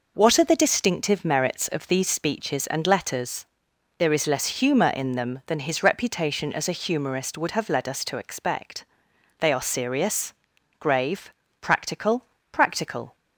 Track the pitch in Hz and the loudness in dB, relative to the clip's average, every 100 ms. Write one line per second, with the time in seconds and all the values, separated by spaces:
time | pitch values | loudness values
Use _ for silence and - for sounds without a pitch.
0 | _ - 220 - 330 330 311 - 196 175 | _ 4 6 6 4 4 4 2 0 0
1 | - 202 165 135 131 - - - - 185 | 0 0 2 2 2 -2 -6 -6 0 0
2 | 185 - 151 - - 139 - 160 165 190 | 0 -2 -4 -4 -6 -6 -4 -2 2 2
3 | - 127 123 - - _ _ _ _ _ | 2 -6 -6 -10 -14 _ _ _ _ _
4 | 165 151 - 139 - - 269 269 160 - | 2 2 0 0 -2 0 2 6 4 2
5 | 131 123 123 131 - 165 139 160 196 - | -4 -4 -4 -8 -6 -6 -4 2 2 2
6 | 240 - 156 - 147 151 170 170 - 160 | -4 -2 -4 -2 -6 -4 -4 -6 -4 -2
7 | 139 131 131 - 165 220 220 143 127 135 | -2 -4 -8 -6 -4 -4 -2 -2 -2 -8
8 | - 131 - - 180 - - - - _ | -6 -8 -10 -6 -4 -6 -8 -16 -18 _
9 | _ _ _ _ 160 127 - - 123 131 | _ _ _ _ 0 2 -2 -4 -2 -2
10 | 311 - - _ _ _ _ _ 156 131 | -2 -2 -6 _ _ _ _ _ 2 2
11 | 131 196 - _ _ _ - - - - | 2 -6 -10 _ _ _ 2 2 2 -4
12 | 208 247 _ _ _ - 262 - 160 123 | -2 -2 _ _ _ 0 2 2 -6 -8
13 | 127 _ _ | -10 _ _